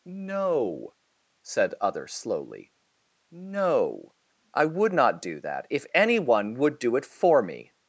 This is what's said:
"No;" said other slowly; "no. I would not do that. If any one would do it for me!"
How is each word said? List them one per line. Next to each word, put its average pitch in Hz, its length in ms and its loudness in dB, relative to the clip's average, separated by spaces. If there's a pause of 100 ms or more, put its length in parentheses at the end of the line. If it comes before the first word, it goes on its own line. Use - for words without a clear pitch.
"No;" 180 880 -2 (480)
said - 400 0
other 82 260 -2
slowly; 65 640 -8 (580)
"no. 165 840 -2 (400)
I 147 120 4
would 190 280 0
not 117 300 2
do 80 200 -10
that. 69 280 -8
If 139 240 -4
any 220 260 4
one 110 360 2
would 143 240 0
do 120 160 0
it - 100 -2
for 160 360 4
me!" 67 300 -10 (160)